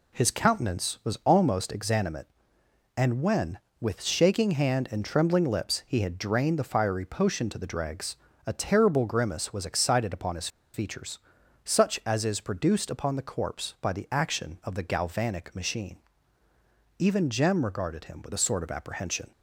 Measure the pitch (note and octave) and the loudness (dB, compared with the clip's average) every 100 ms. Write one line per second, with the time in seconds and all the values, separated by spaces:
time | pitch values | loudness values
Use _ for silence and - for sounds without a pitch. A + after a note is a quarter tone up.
0 | _ - B2 - A3 G#3+ A2+ F#2 - - | _ 0 0 4 2 4 -2 -2 -6 -4
1 | A#2 - - F#3 E3 F#2 - G2+ G2+ A2 | -4 0 4 6 6 2 -2 -6 0 0
2 | F#2+ D2+ - _ _ _ _ _ _ - | 0 -6 -12 _ _ _ _ _ _ 0
3 | B2+ A#2+ F3 G#3+ E2 F2+ _ _ A2+ - | 0 2 0 0 -2 -8 _ _ -4 -2
4 | - - E3+ G3+ A3 D3 C#3 C3 B2+ G#2+ | -4 4 4 6 2 2 2 2 0 -4
5 | G#2 D3 E3 F3+ D#3 G2+ - - - B2 | 0 2 4 4 2 0 -2 -6 -2 0
6 | F#2 F2+ G2+ A2 D3 E3 - A2 G#2+ F#2 | 0 -4 0 0 2 0 0 2 2 0
7 | F2+ - G3 - A#2 - F#2 E2+ D#2 E2+ | -4 0 0 0 -4 -4 -6 -4 -4 -6
8 | - - _ _ - - - G3+ A3 C#3+ | -10 -12 _ _ -8 -6 2 4 6 4
9 | A2+ A2+ A#2 F2+ - G#2 F2+ - - B2+ | 2 0 0 -2 -6 -6 -4 -2 2 2
10 | G#2+ F#2 F#2 E2+ - _ _ - G2+ - | 2 -4 -4 -4 -8 _ _ -6 -6 -6
11 | - - _ _ _ _ - - A3 - | -12 -16 _ _ _ _ 0 4 4 2
12 | - A2 G#2+ G#2 - F2+ D#3 G#2 - C#3 | 0 0 0 -4 -6 0 2 2 -2 -4
13 | C#3 C#3 - - E2+ - - - G#2+ F#2+ | -2 -4 -6 -4 -4 -4 -12 -4 -4 -4
14 | - C#3 D#3 - E2 E2+ - F#2+ F2+ F2 | -2 -2 0 -4 -6 -10 -8 -8 -2 -2
15 | F2 G#2+ A#2 F#2 - F#2+ F2+ A#2+ F#2 - | -2 -2 -4 -4 -8 -8 -6 -6 -8 -14
16 | _ _ _ _ _ _ _ _ _ _ | _ _ _ _ _ _ _ _ _ _
17 | F#3 G3+ D#3 A2+ D#3 F#3+ A2 G2 F2 D#2+ | 2 2 0 2 2 4 0 -2 -4 -6
18 | - - - - - G2 D#2+ D2 - - | -12 -14 -8 -4 0 0 -2 -6 -8 -8
19 | F2+ - - _ | -6 -6 -8 _